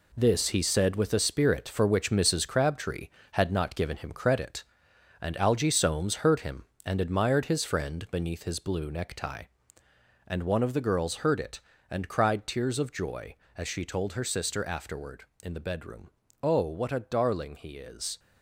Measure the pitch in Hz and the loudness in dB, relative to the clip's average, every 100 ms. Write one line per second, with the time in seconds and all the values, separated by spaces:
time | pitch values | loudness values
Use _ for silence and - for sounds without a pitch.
0 | _ - 120 87 - 98 85 - 95 95 | _ 4 4 6 2 0 2 4 4 2
1 | 101 107 - - 143 90 - - 104 104 | 0 2 0 2 2 2 -2 2 4 4
2 | - 104 87 85 - 127 143 143 - - | 4 4 4 2 0 2 2 0 -8 -8
3 | - _ - - 87 95 85 - 78 76 | -12 _ -4 0 2 2 0 0 -2 -2
4 | 78 - 123 135 - - - _ _ _ | -8 0 2 2 -2 -10 -14 _ _ _
5 | _ _ 82 80 98 113 151 - 85 78 | _ _ -8 2 2 4 2 2 2 2
6 | 98 - 156 156 - - - _ - 95 | -2 2 4 4 0 -10 -14 _ -4 -2
7 | 87 92 117 139 139 160 - 85 71 82 | 0 2 4 2 2 -2 0 -2 -2 -6
8 | - 90 85 85 - 80 - 90 76 78 | -4 -4 -2 -4 -6 -4 -2 -4 -4 -6
9 | - - - 60 - _ _ - _ _ | -8 -8 -8 -10 -16 _ _ -20 _ _
10 | _ _ - 90 87 107 123 139 113 92 | _ _ -6 -4 0 2 2 0 2 2
11 | 82 - 156 131 - - _ _ _ 95 | 0 0 0 0 -4 -12 _ _ _ -6
12 | 90 - 110 107 - 123 127 123 135 - | -2 2 4 2 -2 -2 0 -2 -4 -4
13 | 82 62 52 - _ - 85 - 85 95 | -4 -6 -10 -18 _ -8 -6 -4 -4 -2
14 | 98 120 123 92 82 104 95 80 - 73 | -2 -4 -2 -2 -2 -4 -4 -6 -6 -10
15 | 71 65 - _ 90 80 80 85 64 57 | -10 -14 -20 _ -10 -8 -6 -8 -10 -16
16 | - _ _ _ 151 160 82 80 123 135 | -18 _ _ _ 2 2 0 -4 -4 -4
17 | - 117 123 95 73 71 78 69 64 58 | -2 2 2 0 -6 -12 -14 -14 -14 -10
18 | - - _ _ | -10 -10 _ _